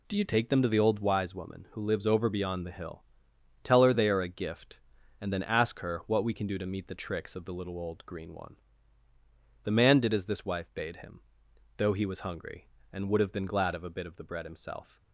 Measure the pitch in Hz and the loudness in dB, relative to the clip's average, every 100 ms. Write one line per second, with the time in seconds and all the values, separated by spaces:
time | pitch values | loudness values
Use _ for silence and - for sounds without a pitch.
0 | _ 202 - 110 120 135 127 107 110 107 | _ -2 2 0 2 2 4 6 4 4
1 | 101 95 92 92 85 87 87 113 104 107 | 2 2 0 -8 -12 -14 -14 -6 0 0
2 | 104 110 113 101 95 92 87 90 82 80 | 4 2 2 0 -2 -2 -6 -8 -10 -12
3 | _ _ _ _ _ _ - 127 127 117 | _ _ _ _ _ _ 6 8 8 6
4 | 107 98 90 - 85 82 - - _ - | 4 4 0 -4 -6 -6 -16 -20 _ -20
5 | - - 101 95 - 113 120 - 87 85 | -20 -8 -4 -2 2 2 2 -2 -6 -8
6 | - 107 113 107 101 98 92 95 - 92 | -2 0 0 -4 -4 -4 -4 -6 -8 -12
7 | - 90 - 95 87 90 90 87 85 82 | -6 -6 -6 -12 -8 -8 -8 -6 -8 -10
8 | - 85 85 80 - - _ _ _ _ | -12 -12 -12 -14 -16 -20 _ _ _ _
9 | _ _ _ _ _ _ - 110 123 143 | _ _ _ _ _ _ 0 4 6 6
10 | 117 104 95 101 95 87 82 - 80 - | 4 0 -2 -6 -4 -6 -6 -10 -10 -12
11 | - 85 _ _ _ _ _ - 104 98 | -18 -20 _ _ _ _ _ 0 0 2
12 | 101 92 95 85 - - _ _ - 98 | -2 -4 -8 -8 -12 -16 _ _ -14 -8
13 | 101 104 98 104 95 98 92 85 87 82 | 0 2 2 0 -2 0 0 -2 -8 -8
14 | 87 - 80 85 80 - - - - _ | -10 -12 -10 -8 -8 -12 -10 -10 -14 _
15 | _ | _